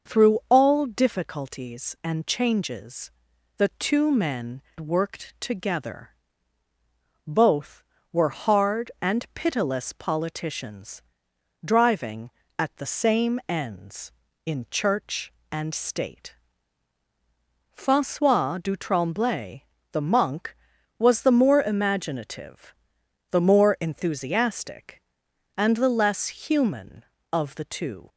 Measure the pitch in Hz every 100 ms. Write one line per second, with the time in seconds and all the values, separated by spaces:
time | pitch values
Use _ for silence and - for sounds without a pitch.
0 | - 226 214 214 _ 262 277 294 277 208
1 | 254 - 165 151 135 - 123 120 - -
2 | 165 160 - - 240 220 165 110 110 -
3 | - _ _ _ _ _ 202 _ - 294
4 | 302 262 160 127 120 127 _ - 151 175
5 | 196 - - _ - 202 202 170 113 101
6 | - _ _ _ _ _ _ _ _ _
7 | _ _ - 151 226 147 - - _ _
8 | _ 165 156 - - 208 202 220 240 -
9 | 180 226 - - 330 262 151 131 - -
10 | - 156 160 - 160 - 113 104 95 -
11 | _ _ _ _ _ _ 156 226 240 202
12 | 117 110 120 _ _ - 160 - 139 -
13 | 226 220 233 240 - 170 127 98 98 -
14 | - _ _ _ - 147 113 - 202 202
15 | - - - _ _ 151 156 - - -
16 | 98 - - _ _ _ _ _ _ _
17 | _ _ _ _ _ _ _ - - 269
18 | 269 - 294 208 135 180 196 196 - 180
19 | 170 165 247 160 101 113 _ _ _ 156
20 | 147 240 156 147 - _ _ _ _ _
21 | 233 233 269 240 262 285 214 202 202 196
22 | - 131 107 - 71 - - _ _ _
23 | _ _ _ 180 180 202 208 - 165 -
24 | 175 143 131 202 240 - - - - -
25 | _ _ _ _ _ - 214 226 254 226
26 | 208 202 - - - 302 240 120 95 67
27 | _ _ _ 165 147 - 151 - 156 95
28 | -